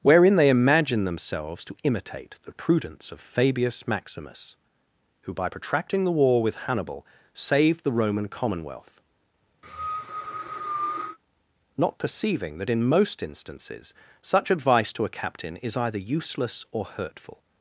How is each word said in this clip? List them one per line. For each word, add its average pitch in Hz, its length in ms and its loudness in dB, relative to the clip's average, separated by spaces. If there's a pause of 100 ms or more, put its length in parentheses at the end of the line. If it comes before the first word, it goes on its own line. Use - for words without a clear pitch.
Wherein 175 320 10
they 151 140 8
imagine 127 540 4
themselves 85 600 -6
to - 180 -12
imitate 92 640 -4
the - 80 -14
prudence - 580 -2
of 76 100 -18
Fabius 123 680 0
Maximus, - 680 -8 (680)
who 98 120 -10
by 92 140 -4
protracting 175 600 -2
the 180 60 0
war 131 300 4
with 110 140 0
Hannibal, 82 500 -4 (280)
saved 156 500 2
the 139 80 2
Roman 104 380 0
commonwealth; 80 720 -6 (2750)
not - 220 -4
perceiving 104 600 -4
that 101 120 -4
in 117 140 2
most 175 360 2
instances 71 760 -12 (280)
such 185 260 0
advice 131 440 4
to 113 120 -2
a - 100 -6
captain 85 420 -8
is 117 200 -6
either 117 220 -4
useless 120 720 -6
or 107 140 -6
hurtful. - 580 -10 (180)